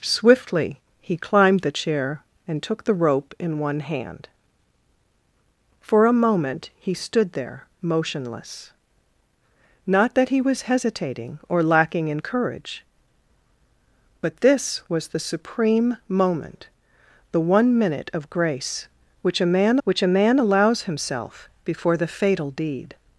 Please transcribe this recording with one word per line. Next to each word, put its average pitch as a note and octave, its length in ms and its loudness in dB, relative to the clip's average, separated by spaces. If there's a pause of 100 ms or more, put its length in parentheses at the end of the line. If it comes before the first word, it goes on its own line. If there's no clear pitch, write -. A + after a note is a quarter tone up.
Swiftly - 760 2 (200)
he - 160 -4
climbed F#3+ 440 4
the D#3 120 -2
chair D3 520 -4 (240)
and D3+ 160 -6
took - 220 -8
the A3+ 80 0
rope D3+ 460 0
in D#3+ 200 -4
one D3 220 -2
hand. C3+ 480 -10 (1500)
For A3 280 4
a A#3+ 60 4
moment, G3 640 0
he F3+ 200 -6
stood G#3 380 -2
there, B2 340 -10 (160)
motionless: D#3+ 920 -6 (1120)
not F#3+ 300 2
that B3+ 140 2
he C4+ 120 2
was C4 220 -2
hesitating D3 720 -4 (100)
or F3 140 2
lacking D#3+ 460 2
in D3+ 140 -4
courage. - 600 -6 (1400)
But D#3+ 160 -4
this - 520 2
was E3 200 -4
the E3 100 -6
supreme A3+ 880 0
moment, F#3 640 -2 (600)
the E3+ 100 2
one G#3+ 360 4
minute F3 340 -2
of D3+ 160 -6
grace D#3+ 600 -4 (340)
which F3+ 180 -2
a F3 120 2
man G3+ 320 4
which F#3 180 0
a F#3 120 2
man G#3+ 240 4
allows A3 460 2
himself - 680 -8 (160)
before E3+ 320 0
the D#3+ 120 -2
fatal F3+ 420 -2
deed. D3 460 -8 (240)